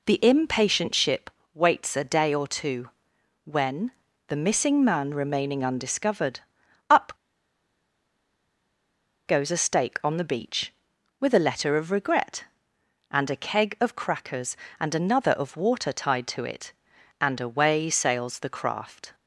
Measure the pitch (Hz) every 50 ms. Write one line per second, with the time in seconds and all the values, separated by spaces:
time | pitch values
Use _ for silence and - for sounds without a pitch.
0 | _ - 214 - - 226 262 302 320 - - - 214 196 - - 175 - - -
1 | - 151 131 - _ - _ _ _ _ _ 156 170 170 165 - - - - 139
2 | 143 131 - 160 156 151 147 147 143 139 - - - 147 131 123 120 123 _ _
3 | _ _ _ _ _ _ _ _ _ 156 147 151 135 135 131 156 220 254 _ _
4 | _ _ _ _ _ - 147 147 151 190 214 - - 294 285 285 269 233 175 151
5 | 139 139 147 143 143 143 147 139 139 139 143 139 131 127 127 123 135 131 - -
6 | - 214 208 - 165 135 - - _ _ _ _ _ _ _ _ _ _ 294 -
7 | - - - _ _ _ _ _ _ _ _ _ _ _ _ _ _ _ _ _
8 | _ _ _ _ _ _ _ _ _ _ _ _ _ _ _ _ _ _ _ _
9 | _ _ _ _ _ - 165 143 143 147 175 165 - - - 165 131 - _ -
10 | - 151 156 170 175 151 139 120 92 _ - - - - _ _ _ _ _ _
11 | _ _ _ _ 262 277 240 190 160 139 123 - - 151 147 156 160 165 196 202
12 | _ - 339 277 - - - - - _ _ _ _ _ _ _ _ _ _ _
13 | _ _ - 143 139 135 139 - - - - 214 214 202 - _ - - - -
14 | - - 160 - _ - 147 127 127 - - - - - - _ 165 156 156 160
15 | 170 190 240 269 - 156 - - 139 135 - 156 180 226 247 - - 147 131 -
16 | - 143 131 127 123 - - - 120 123 - - - - _ _ _ _ _ _
17 | - _ _ _ 147 143 131 120 127 120 117 143 147 156 156 156 156 165 156 -
18 | - 139 123 123 120 123 - - - 135 - - - 123 113 107 113 - - -
19 | - - - _ _